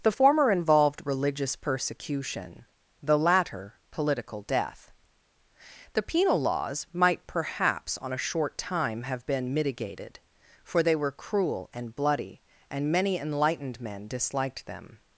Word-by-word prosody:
The 220 - +6
former 270 +3 +6
involved 155 -5 +5
religious 140 0 -1
persecution, 140 0 -4 0.4
the 150 +1 +4
latter 155 - +2
political 125 -9 -2
death. - - -3 1.0
The - - +2
Penal 360 +4 +3
Laws - - -1
might 180 0 +3
perhaps, - - -1
on 130 0 -7
a - - -2
short 155 +3 -1
time, 155 -11 -2
have 125 -1 -6
been 130 -2 -1
mitigated; 135 -8 -4 0.4
for 170 -1 +1
they 165 -1 +5
were 145 -2 -1
cruel 175 - -2
and 120 -1 -9
bloody, 145 0 -1 0.3
and 145 +2 -1
many 185 0 +2
enlightened 145 -4 -1
men 105 -3 -9
disliked 135 +3 -2
them. - - -13
145 Hz, 130 wpm, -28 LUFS, 130-165 Hz, 1.0 s, The